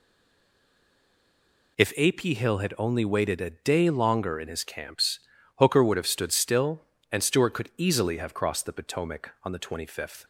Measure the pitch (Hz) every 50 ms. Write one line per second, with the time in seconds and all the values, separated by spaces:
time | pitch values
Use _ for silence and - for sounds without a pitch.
0 | _ _ _ _ _ _ _ _ _ _ _ _ _ _ _ _ _ _ _ _
1 | _ _ _ _ _ _ _ _ _ _ _ _ _ _ _ - 104 - - 147
2 | 147 180 190 - - 180 139 107 127 117 107 95 101 101 - - 107 117 123 120
3 | 110 101 101 104 104 98 92 85 92 85 80 _ _ - 143 165 175 170 151 127
4 | 113 113 110 113 98 90 80 78 80 76 85 - - - - - 76 71 73 -
5 | - - - - _ _ _ _ _ _ _ - 135 131 - 143 127 110 98 90
6 | 85 - - - 95 85 - - - - 120 123 135 151 160 156 _ _ _ _
7 | _ _ - 101 - - - 139 123 113 - - - - _ - 165 185 160 123
8 | 98 85 85 80 87 80 - - 95 80 76 - - - - - - - - 92
9 | 87 80 82 78 - - - _ - 92 90 87 - - 85 80 80 - - -
10 | 73 - - - -